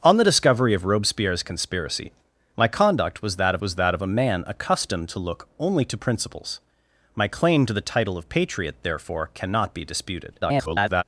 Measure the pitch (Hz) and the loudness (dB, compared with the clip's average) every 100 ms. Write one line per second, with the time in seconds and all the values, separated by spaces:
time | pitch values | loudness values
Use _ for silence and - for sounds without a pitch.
0 | 165 214 202 151 151 117 127 98 92 104 | 8 8 6 6 4 4 2 2 2 2
1 | 104 - 98 90 - 87 - 90 73 - | 0 -2 -2 -2 -6 -8 -6 -6 -4 -8
2 | - _ _ _ _ - 113 - 208 156 | -10 _ _ _ _ 0 0 4 2 4
3 | 85 - 107 90 92 92 98 87 90 90 | -2 -2 -6 0 0 2 -2 0 0 2
4 | 95 110 131 92 - 101 - 185 - 90 | 0 0 0 0 -4 -10 -2 -2 0 -6
5 | 85 - 87 82 - - 165 185 123 110 | -6 -6 -6 -8 -12 -6 -2 0 -2 -2
6 | - 113 - - - - _ _ _ _ | -4 -4 -6 -10 -12 -14 _ _ _ _
7 | _ - 104 - 170 160 120 101 - 120 | _ -4 -4 2 2 4 2 0 -2 -2
8 | 101 90 - 165 180 - 80 - 87 76 | 0 -4 -2 -2 -2 -4 -6 -4 -4 -4
9 | - 82 80 - 98 110 101 - - - | -6 -6 -6 -6 -2 -2 -2 -6 -8 -8
10 | - 85 - _ 82 - 80 85 101 90 | -8 -10 -10 _ 0 0 -2 -2 0 0